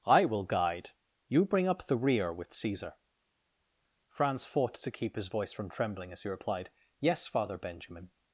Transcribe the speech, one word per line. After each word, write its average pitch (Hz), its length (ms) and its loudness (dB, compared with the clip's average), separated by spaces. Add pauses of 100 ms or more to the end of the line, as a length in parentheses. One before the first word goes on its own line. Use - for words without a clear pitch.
"I 160 200 8
will 107 180 0
guide. 87 480 0 (360)
You 156 180 6
bring 190 220 2
up 180 180 -2
the 127 120 2
rear 113 360 2
with 87 200 -8
Caesar." 98 420 -2 (1120)
Franz 139 360 0
fought 131 300 -2
to - 160 -6
keep - 240 -6
his 101 120 -4
voice 101 260 -4
from 101 160 -8
trembling 95 420 -6
as 85 120 -10
he 104 60 -6
replied, 92 420 -4 (300)
"Yes, 160 280 0
Father 101 300 -2
Benjamin." 87 520 -12 (240)